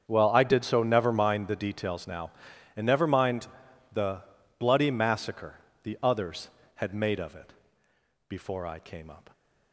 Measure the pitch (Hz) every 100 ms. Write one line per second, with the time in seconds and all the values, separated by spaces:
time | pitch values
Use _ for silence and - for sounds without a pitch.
0 | - 110 107 117 131 127 - 123 113 117
1 | 117 113 104 104 98 101 101 98 98 87
2 | - 85 82 - - - - - 113 139
3 | 160 135 127 120 - - - - _ 110
4 | 101 95 - _ _ _ 120 135 147 120
5 | 113 110 - - 76 - _ _ 107 107
6 | 127 110 87 - - _ _ - 104 104
7 | 107 98 80 78 - - _ _ _ _
8 | _ _ _ 92 - 92 85 80 - 82
9 | 80 76 - _ _ _ _